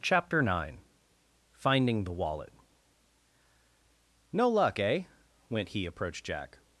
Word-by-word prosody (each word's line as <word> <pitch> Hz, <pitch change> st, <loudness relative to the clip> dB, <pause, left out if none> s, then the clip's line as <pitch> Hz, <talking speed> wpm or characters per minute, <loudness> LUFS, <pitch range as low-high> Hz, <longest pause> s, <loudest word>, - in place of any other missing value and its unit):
CHAPTER 175 Hz, -3 st, +4 dB
nine 90 Hz, -, -1 dB, 0.7 s
FINDING 125 Hz, -6 st, +3 dB
THE 90 Hz, -, -7 dB
WALLET 75 Hz, -4 st, -5 dB, 1.8 s
"No 240 Hz, +6 st, +5 dB
luck, 210 Hz, -, +3 dB
eh?" 105 Hz, -, +2 dB, 0.4 s
went 105 Hz, -7 st, -3 dB
he 95 Hz, -1 st, -3 dB
approached 85 Hz, -1 st, -7 dB
Jack. -, -, -7 dB
110 Hz, 105 wpm, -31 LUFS, -, 1.8 s, No